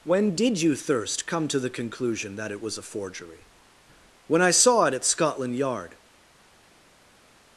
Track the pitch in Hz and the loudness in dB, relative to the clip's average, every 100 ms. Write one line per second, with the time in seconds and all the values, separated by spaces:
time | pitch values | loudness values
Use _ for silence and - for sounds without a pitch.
0 | 151 185 208 170 247 196 160 131 - 131 | 2 2 2 2 2 4 2 0 0 -2
1 | 101 - - 170 151 139 123 131 117 - | -2 -6 -4 -4 -2 -2 -2 -6 -8 -4
2 | 123 107 104 101 107 104 110 104 - 110 | -2 -2 -6 -8 -10 -8 -8 -8 -10 -8
3 | 95 92 85 80 - _ _ _ _ - | -8 -12 -16 -20 -20 _ _ _ _ -20
4 | _ _ - 160 180 170 247 233 160 127 | _ _ 0 2 4 6 6 6 4 2
5 | - - 160 135 127 123 135 113 85 - | -2 2 0 0 -4 -2 -2 -4 -8 -18
6 | _ _ _ _ _ _ _ _ _ _ | _ _ _ _ _ _ _ _ _ _
7 | _ _ _ _ _ | _ _ _ _ _